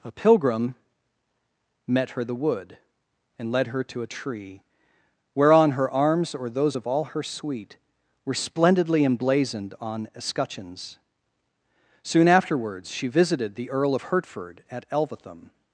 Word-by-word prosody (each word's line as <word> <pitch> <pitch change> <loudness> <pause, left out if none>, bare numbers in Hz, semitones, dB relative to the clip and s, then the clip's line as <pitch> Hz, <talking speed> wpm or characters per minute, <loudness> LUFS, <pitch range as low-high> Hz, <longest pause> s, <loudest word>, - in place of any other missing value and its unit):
A 120 - -12
pilgrim 130 - +3 1.1
met 130 0 0
her 125 - -4
the 120 +1 -6
wood 150 +5 -4 0.6
and 115 -1 -7
led 130 +1 +1
her 130 +2 -4
to 125 -1 -9
a 115 - -7
tree, 100 -7 -10 0.7
whereon 155 +2 +7
her 135 -1 -1
arms 155 +4 +1
or 125 -4 -7
those 140 +3 0
of 120 -2 -7
all 145 +5 -1
her 155 -1 -6
suite 130 -10 -8 0.5
were 135 - -3
splendidly 165 +2 +3
emblazoned 125 -5 0
on 110 -1 -7
escutcheons. 90 0 -7 1.0
Soon 165 0 +4
afterwards 120 - +2
she 130 - -4
visited 155 - +1
the 120 +1 -8
Earl 135 +1 0
of 125 - -2
Hertford 125 - -5
at 125 -1 -11
Elvetham. 130 - -5
130 Hz, 135 wpm, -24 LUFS, 115-150 Hz, 1.1 s, whereon